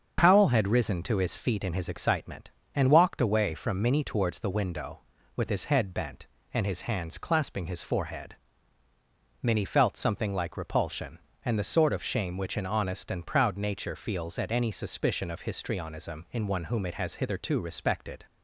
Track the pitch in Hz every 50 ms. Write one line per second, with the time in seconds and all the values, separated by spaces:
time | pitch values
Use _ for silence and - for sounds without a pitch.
0 | _ _ _ - - 175 196 208 208 143 120 113 101 98 110 123 113 - 120 107
1 | 82 - 113 95 92 87 - - - 131 113 98 - 92 82 92 87 - 87 -
2 | - 123 113 - - - 78 - - - _ _ _ _ _ 143 131 131 147 160
3 | 180 180 - - 127 101 104 110 107 85 78 - - - 95 95 107 120 135 151
4 | 139 - - 107 95 90 - - - 101 92 107 101 92 82 80 69 69 82 -
5 | _ _ _ _ _ _ _ - 113 - 107 95 - - 147 131 107 95 87 98
6 | 82 - - - - _ _ _ _ _ - 123 98 101 90 - - - 110 92
7 | 82 82 - - - - 165 156 147 - _ 98 87 80 90 - - - 123 101
8 | 90 - 87 71 71 - - _ _ _ _ _ _ _ _ _ _ _ _ _
9 | _ _ _ _ _ _ _ _ - 120 113 110 101 - - 147 127 101 - -
10 | - 123 101 - 110 101 98 95 87 85 - - 87 - - 123 92 80 - -
11 | 85 69 - - _ _ _ _ _ 127 117 104 101 - - 165 156 147 104 90
12 | - - - 123 98 87 87 95 95 - - 110 95 92 104 110 101 92 92 -
13 | - - 101 87 - - - 147 127 110 87 101 101 104 101 - - 95 80 -
14 | - - 101 87 82 85 - - 101 87 113 120 123 113 101 - 104 95 - -
15 | - 127 - - 95 87 82 - - 110 95 - - - 113 92 82 80 80 80
16 | - - 78 78 82 _ - 120 107 98 98 90 85 - 120 110 95 90 - -
17 | 95 85 - - 135 - 101 90 - - 156 117 85 82 - - - - 98 -
18 | - - 67 - - _ _ _